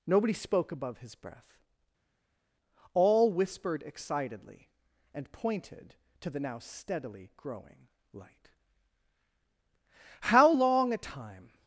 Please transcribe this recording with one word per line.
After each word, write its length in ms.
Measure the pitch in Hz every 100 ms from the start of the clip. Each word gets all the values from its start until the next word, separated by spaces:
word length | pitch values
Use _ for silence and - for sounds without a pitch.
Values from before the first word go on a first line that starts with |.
| -
Nobody 260 | 190 220
spoke 380 | 202 - 190 160
above 260 | 147 127 117
his 160 | 120
breath; 460 | - 87 - _ _ _ _ _ _ _ _ _ _ _ _ _ _ -
all 380 | 180 190 220 226
whispered 500 | 175 190 - 185 156
excitedly 880 | 151 - - 147 131 107 101 95 _ _ _ _ _
and 200 | - 139
pointed 640 | - 226 208 - - - _ _ _
to 100 | 170
the 100 | 139
now 180 | 139 117
steadily 720 | - - - 170 120 101 92 -
growing 500 | 143 110 - 131 127 _ _
light. 380 | 104 92 _ _ _ _ _ _ _ _ _ _ _ _ _ _ _ _ _ - -
How 300 | - 233 339
long 420 | 294 254 262 254
a 60 | 226
time 540 | - 139 110 95 90 _